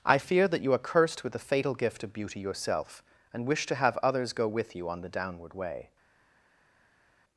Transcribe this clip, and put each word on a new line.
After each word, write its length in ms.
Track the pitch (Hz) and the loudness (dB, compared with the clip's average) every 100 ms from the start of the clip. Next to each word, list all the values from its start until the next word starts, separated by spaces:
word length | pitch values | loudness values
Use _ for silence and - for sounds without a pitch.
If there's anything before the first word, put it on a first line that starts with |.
I 120 | - 139 | 4 4
fear 300 | - 180 190 | 4 4 4
that 140 | 160 | 2
you 120 | 135 | 2
are 60 | 123 | 2
cursed 440 | - 170 160 - | 4 4 4 0
with 100 | 131 | -6
the 60 | 127 | -8
fatal 360 | - 139 139 | 0 0 0
gift 300 | 123 117 - | 0 -2 -2
of 100 | 107 | -10
beauty 260 | 107 104 104 | -6 -8 -6
yourself 640 | 98 92 - 87 73 - _ _ _ | -6 -4 -2 -2 -4 -14 _ _ _
and 120 | 117 120 | -6 -2
wish 200 | 156 - | -2 -2
to 80 | |
have 240 | 135 131 - | 4 4 4
others 300 | 131 131 120 | 2 2 -4
go 160 | - 110 | -2 0
with 260 | 110 107 | 0 -4
you 140 | 87 87 | -6 -6
on 140 | 87 | -6
the 80 | 90 | -6
downward 420 | 95 92 87 85 | -6 -6 -8 -12
way. 380 | 95 90 65 60 _ _ _ _ _ _ _ _ _ _ _ _ _ _ | -8 -6 -6 -12 _ _ _ _ _ _ _ _ _ _ _ _ _ _